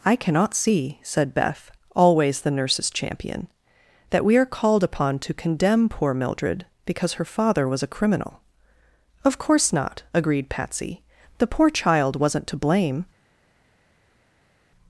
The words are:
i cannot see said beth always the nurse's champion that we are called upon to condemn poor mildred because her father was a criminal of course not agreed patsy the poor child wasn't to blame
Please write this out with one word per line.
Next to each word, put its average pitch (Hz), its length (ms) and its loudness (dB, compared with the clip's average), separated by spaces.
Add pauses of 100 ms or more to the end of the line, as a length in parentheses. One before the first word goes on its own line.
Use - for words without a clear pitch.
i 208 120 4
cannot 190 400 0
see 147 480 -2
said 139 300 -2
beth - 360 -2 (260)
always 156 460 4
the - 80 0
nurse's 135 400 -2
champion - 580 -8 (600)
that - 160 0
we 214 100 6
are 254 120 4
called 214 360 2
upon 139 360 -2
to - 140 -8
condemn 196 560 0
poor 143 240 -2
mildred - 520 -4 (200)
because - 280 -4
her 165 120 -6
father 208 420 0
was 131 160 -2
a 131 40 -6
criminal - 540 -2 (840)
of 262 140 2
course - 340 0
not - 320 -4 (100)
agreed 147 360 0
patsy - 540 -8 (340)
the 240 80 2
poor 311 240 2
child 156 460 0
wasn't 147 320 0
to 160 100 -8
blame 156 480 0 (1800)